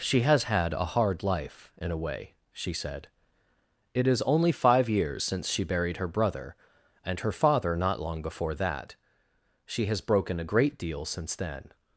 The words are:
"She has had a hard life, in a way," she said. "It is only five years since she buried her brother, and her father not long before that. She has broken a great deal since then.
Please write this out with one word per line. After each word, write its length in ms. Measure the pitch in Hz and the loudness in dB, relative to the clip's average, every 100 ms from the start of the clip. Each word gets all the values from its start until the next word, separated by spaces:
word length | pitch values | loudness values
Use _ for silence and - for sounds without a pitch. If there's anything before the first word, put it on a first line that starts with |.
"She 200 | - 127 | 2 2
has 240 | 127 143 | 4 2
had 280 | - 104 85 | 4 0 2
a 120 | 82 | 0
hard 360 | 90 120 107 87 | 0 2 2 2
life, 500 | 98 87 71 - - - | 0 -2 -4 -14 -20 -8
in 140 | 87 | -4
a 60 | 82 | -2
way," 360 | 80 60 50 _ _ | -4 -6 -10 _ _
she 220 | - - | -10 -6
said. 340 | 87 76 71 - _ _ _ _ _ _ _ _ | -6 -6 -8 -12 _ _ _ _ _ _ _ _
"It 140 | 127 127 | 2 2
is 160 | 120 | 2
only 280 | - 160 170 | 2 4 4
five 380 | - 123 127 113 | 4 6 6 4
years 340 | 104 78 64 | 2 2 -2
since 280 | - 95 - | -4 -4 -4
she 160 | - | -4
buried 320 | 85 90 87 87 | -2 0 -2 -2
her 100 | 92 | -4
brother, 480 | 92 107 - 60 - _ _ _ _ | 0 0 -2 -12 -16 _ _ _ _
and 140 | - 90 | -6 -4
her 140 | 107 | -4
father 420 | - 151 143 90 | 2 2 4 0
not 240 | 85 92 78 | 0 0 0
long 220 | 80 80 | -4 -6
before 340 | 78 - 82 | -8 -4 -4
that. 400 | 76 92 71 - - _ _ _ _ _ _ | -2 -4 -4 -10 -20 _ _ _ _ _ _
She 220 | - - 104 | -10 -4 -2
has 120 | 104 | -2
broken 400 | - 104 90 87 | 2 2 2 -4
a 60 | |
great 340 | 82 107 143 - | 0 2 2 -2
deal 260 | 85 73 | -6 -6
since 300 | 76 - 82 | -8 -8 -8
then. 380 | - 87 71 - _ _ | -6 -6 -8 -14 _ _